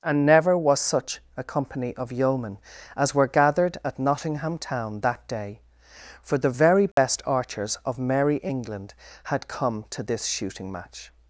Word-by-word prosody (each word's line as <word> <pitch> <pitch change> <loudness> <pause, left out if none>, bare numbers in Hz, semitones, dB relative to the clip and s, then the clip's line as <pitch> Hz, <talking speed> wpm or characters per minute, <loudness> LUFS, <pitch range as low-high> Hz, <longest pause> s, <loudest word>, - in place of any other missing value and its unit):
And 145 -3 +2
never 160 +4 +7
was 140 -4 +3
such 140 - -1 0.2
a - - -6
company 130 -4 -5
of 130 -1 -8
yeomen 125 -5 -1 0.4
as 140 0 +1
were 140 -1 +4
gathered 150 +6 +3
at - - -5
Nottingham 155 +3 -2
Town 110 -5 -6
that 120 +1 -2
day, 105 -2 -8 0.6
for 145 - -1
the 135 0 +1
very 165 +10 +5
best 135 -8 +2
archers 110 -5 -2
of 130 -2 -4
merry 135 +3 +1
England 110 -8 -7 0.3
had - - -3
come 110 -4 -4
to - - -6
this 115 -3 -4
shooting 95 -1 -4
match. 90 -8 -13
130 Hz, 160 wpm, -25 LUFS, 115-145 Hz, 0.6 s, never